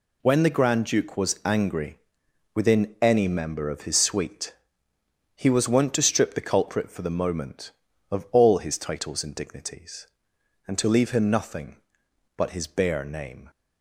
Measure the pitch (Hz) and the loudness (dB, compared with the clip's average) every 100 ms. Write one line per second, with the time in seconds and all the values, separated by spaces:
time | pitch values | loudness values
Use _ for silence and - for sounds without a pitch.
0 | _ _ 127 147 160 151 127 117 107 110 | _ _ 2 4 2 2 2 2 2 0
1 | 101 - 92 - - 107 98 82 73 - | -2 -4 -4 -2 -2 0 0 -4 -6 -12
2 | _ _ _ _ _ 107 107 110 104 - | _ _ _ _ _ 0 2 4 2 0
3 | 117 113 95 90 80 78 73 73 - - | 2 2 0 -2 -4 -6 -6 -6 -4 -2
4 | - 101 82 - - _ _ _ _ _ | 0 -2 -4 -8 -14 _ _ _ _ _
5 | _ _ _ _ 135 123 120 123 143 160 | _ _ _ _ 2 2 2 2 2 0
6 | - - 127 - - 98 - - - - | 0 2 0 -2 0 0 0 -6 -8 -8
7 | 87 85 90 82 67 - - _ _ _ | -6 -2 -2 -4 -8 -14 -20 _ _ _
8 | _ 101 - 123 117 90 78 - - 78 | _ -8 2 6 6 6 0 -8 -6 -8
9 | 80 71 76 73 73 80 - 82 82 - | -8 -8 -10 -10 -10 -8 -10 -10 -18 -20
10 | - _ _ _ _ _ - 95 110 117 | -20 _ _ _ _ _ -10 -4 2 2
11 | 120 123 104 110 - 85 73 - _ _ | 2 0 0 0 -4 -12 -14 -20 _ _
12 | _ _ _ - 80 90 80 - 92 76 | _ _ _ -6 -4 -4 -6 -2 0 -2
13 | 69 76 67 64 69 _ _ _ | -6 -10 -10 -14 -20 _ _ _